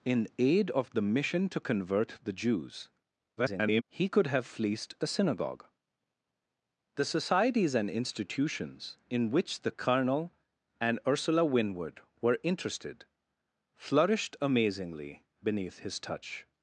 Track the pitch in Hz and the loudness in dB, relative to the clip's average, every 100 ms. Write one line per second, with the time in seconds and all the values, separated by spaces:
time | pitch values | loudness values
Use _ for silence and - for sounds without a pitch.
0 | 127 123 107 - 127 180 196 139 120 113 | 2 2 0 2 4 4 2 -2 0 0
1 | 101 120 143 175 190 - - 107 90 98 | 2 0 0 0 0 -2 -2 -2 2 0
2 | 117 - - 95 117 101 65 - - _ | 0 -4 -8 -2 0 0 -2 -14 -18 _
3 | _ _ _ - 120 190 214 214 - - | _ _ _ -2 -2 2 2 2 -2 -2
4 | 190 214 156 131 123 - 107 107 - - | 2 2 2 -2 -4 -4 -2 -2 -8 -6
5 | 151 - 190 92 71 65 - _ _ _ | -4 0 0 0 -4 -6 -16 _ _ _
6 | _ _ _ _ _ _ _ _ _ - | _ _ _ _ _ _ _ _ _ -4
7 | 139 160 - 185 240 233 165 123 104 104 | -2 -2 2 4 4 4 2 2 0 -2
8 | 123 - 101 - 151 - 78 67 - - | -4 -6 -4 -2 -2 -2 -8 -10 -16 -18
9 | _ 123 117 139 - - 113 - - 127 | _ -2 2 0 -2 -4 -6 -2 0 2
10 | 127 139 170 _ _ _ _ _ 117 117 | 2 0 -4 _ _ _ _ _ -2 0
11 | - 143 - 160 165 123 107 87 80 - | 0 0 2 2 4 2 2 -4 -10 -12
12 | _ _ 117 123 165 185 104 - 76 62 | _ _ 0 0 -2 -2 -4 -6 -10 -12
13 | - _ _ _ _ _ _ _ - 139 | -20 _ _ _ _ _ _ _ 2 4
14 | 175 214 - - 143 123 110 95 90 78 | 4 2 -2 -4 0 2 2 0 -8 -8
15 | 71 71 _ _ 107 104 90 - 101 - | -12 -16 _ _ -2 -2 -6 -8 -10 -10
16 | - 82 - - - _ | -8 -10 -10 -14 -16 _